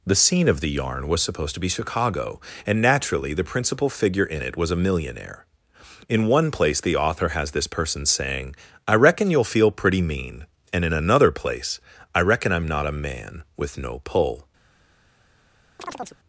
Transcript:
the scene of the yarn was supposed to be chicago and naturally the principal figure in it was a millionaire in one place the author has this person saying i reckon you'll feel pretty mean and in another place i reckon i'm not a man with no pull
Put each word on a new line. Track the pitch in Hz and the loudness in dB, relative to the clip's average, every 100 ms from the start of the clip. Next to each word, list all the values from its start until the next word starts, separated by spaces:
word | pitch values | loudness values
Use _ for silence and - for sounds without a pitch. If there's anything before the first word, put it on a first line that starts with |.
the | - | 2
scene | 92 - 180 156 | 2 4 4 2
of | 76 | 2
the | 80 | -2
yarn | 69 65 65 69 | -2 -4 -6 -2
was | 85 | -2
supposed | - - 73 | -2 -4 -8
to | - | -4
be | 90 | -4
chicago | - - 117 120 78 57 - - - | -4 -4 -2 -2 -2 -6 -10 -16 -10
and | - 107 | -2 2
naturally | 120 139 - 71 69 | 4 4 0 -2 -2
the | 78 | -2
principal | 90 127 123 131 139 | -2 -2 -2 0 -2
figure | - 104 92 | 2 0 2
in | 92 78 | 0 -2
it | 64 | -6
was | - 85 | -2 0
a | 87 | 2
millionaire | 95 90 67 57 50 50 _ _ _ _ - - - | 2 0 -2 -10 -14 -18 _ _ _ _ -20 -20 -2
in | 113 110 | 0 4
one | 139 160 | 4 2
place | - - - | 2 0 2
the | 90 | 0
author | 71 78 82 85 | 0 0 0 -2
has | 80 73 | -2 -2
this | 76 - | -4 -4
person | - 78 73 | -4 -4 -4
saying | 71 - 67 65 65 - - - - | -2 -2 -2 -6 -10 -16 -20 -12 0
i | |
reckon | 107 143 175 202 | 4 4 2 2
you'll | 151 | 2
feel | 113 110 107 | 2 6 4
pretty | - 98 92 | 4 2 2
mean | 82 71 62 57 - _ _ | 0 -2 -8 -14 -18 _ _
and | 90 | -2
in | 85 | 0
another | 80 82 135 110 | 0 4 6 6
place | 71 69 60 - - _ - - | 4 -6 -6 -8 -10 _ -20 -4
i | 87 | 0
reckon | 87 117 107 | 2 2 0
i'm | 85 80 | -2 -2
not | 73 73 | -2 -2
a | 73 | -4
man | 71 64 50 64 - - | -6 -8 -12 -16 -16 -8
with | 73 - | -8 -6
no | 64 62 | -10 -10
pull | - 95 71 60 - _ _ _ _ _ _ _ _ _ _ _ _ - - 277 247 - | -2 0 0 -2 -14 _ _ _ _ _ _ _ _ _ _ _ _ -16 -14 -12 -14 -16